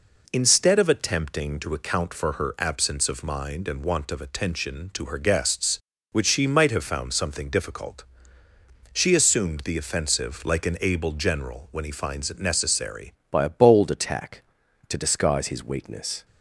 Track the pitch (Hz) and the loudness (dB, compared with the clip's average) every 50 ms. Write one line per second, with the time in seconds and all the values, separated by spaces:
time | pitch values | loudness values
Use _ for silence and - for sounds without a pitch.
0 | _ _ _ _ _ - - 127 127 123 - - - 180 202 208 202 165 143 - | _ _ _ _ _ -4 -2 2 4 4 4 6 6 6 6 6 4 4 2 0
1 | - - 95 82 82 73 - 80 73 73 73 76 - - 78 76 - - - 90 | 0 -2 -2 -2 -2 -2 -4 -6 -4 -4 -6 -6 -4 -6 -6 -6 -4 -2 0 0
2 | 85 82 - - - 78 76 - 76 65 - - - 80 73 - - - 73 71 | 0 -2 -4 -2 -2 -2 -2 -2 -4 -6 -4 -4 -4 -4 -2 -2 -2 -2 0 -2
3 | - - 69 - - 78 73 69 69 73 73 80 98 - 71 67 71 87 87 78 | -2 -2 -2 -6 -6 -6 -6 -6 -6 -6 -8 -6 -6 -6 -6 -4 -2 -2 -2 -2
4 | 71 - - - 71 69 - - 104 92 85 - - - 67 69 87 95 - - | -2 -6 -8 -8 -8 -10 -6 -4 -4 -4 -4 -4 -6 -8 -8 -10 -12 -10 -8 -10
5 | 69 67 - 69 73 101 101 76 - - - - - - - - _ _ _ _ | -8 -8 -8 -2 0 2 2 2 2 -2 -2 -2 -2 -4 -4 -4 _ _ _ _
6 | _ _ - 110 104 - - - 139 135 139 156 160 147 117 95 - - 87 67 | _ _ -2 0 2 2 2 2 2 4 4 4 4 4 2 -2 -2 -2 -4 -4
7 | 62 64 - - 92 76 - - 71 69 69 95 - - - - - - - - | -4 -4 -4 -4 -4 -4 -6 -8 -8 0 0 -2 -2 -2 -12 -10 -12 -12 -12 -16
8 | - - - - - - - - - - - - - - - _ - - - - | -20 -20 -20 -20 -20 -20 -20 -20 -20 -20 -20 -20 -20 -20 -20 _ -20 -8 -4 0
9 | - 180 180 156 - - - 123 101 85 78 73 - 92 82 78 73 - - 85 | 4 4 4 6 6 4 4 2 0 0 -4 -6 -6 -4 -4 -4 -4 -4 -4 -4
10 | 78 - - - 62 58 - - - 80 85 85 - 87 85 - - 95 90 82 | 0 0 -2 -2 -2 -6 -8 -6 -2 -2 -2 0 0 -4 -4 -2 0 0 0 0
11 | 82 80 76 76 73 87 80 73 65 62 60 - - - - 80 76 76 71 - | -2 -4 -4 -2 -2 -2 -2 -2 -6 -10 -12 -14 -16 -10 -8 -8 -8 -8 -8 -6
12 | - 71 69 71 69 - 82 - 95 90 85 - - - - - - 52 55 - | -6 -6 -6 -6 -8 -8 -8 -4 -4 -2 -2 0 0 0 -2 -2 -4 -8 -10 -12
13 | - - _ _ _ _ - - 69 76 80 _ 123 120 113 104 95 - 73 - | -16 -18 _ _ _ _ 0 2 2 2 6 _ 10 10 12 10 8 4 0 -4
14 | - - - - - - - - _ _ _ _ _ _ _ _ _ _ - 73 | -2 -4 -4 -6 -6 -10 -18 -20 _ _ _ _ _ _ _ _ _ _ -6 -4
15 | 76 76 - - - 80 71 69 69 - 69 62 58 60 67 67 - - 57 - | -2 -2 0 2 4 4 4 2 0 -4 -6 -8 -6 -6 -6 -6 -6 -8 -12 -10
16 | - - - - - _ _ _ | -8 -8 -10 -10 -12 _ _ _